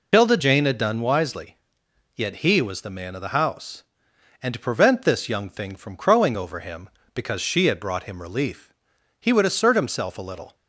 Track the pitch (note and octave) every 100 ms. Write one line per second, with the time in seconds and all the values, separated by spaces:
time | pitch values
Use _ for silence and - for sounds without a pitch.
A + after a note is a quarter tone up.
0 | _ G#3 A#3 A3+ C3+ C#3 C#3+ A#2+ A2 A2
1 | A#2 C#3+ D3 - - _ _ _ _ _
2 | _ - G#2+ F#2+ D#3+ G3 A2+ F#2+ G#2 F#2+
3 | F#2 F#2 F#2+ C#3 D#3 F2 - - _ _
4 | _ _ _ _ B2+ B2 - A#2 A3 B3+
5 | - A#2+ - G#2 G2 - G2 F#2+ - F#2
6 | - A3+ F3+ G#2+ F2+ F2 F#2+ E2 F#2+ _
7 | _ - - G#2 - E3+ F3+ F#2 G2+ F2+
8 | - F#2 E2+ G#2+ C#3 E2 _ _ _ _
9 | _ _ A#3 A#3 G3 - A3+ A3+ C3 -
10 | F#2+ - F#2 F#2 - _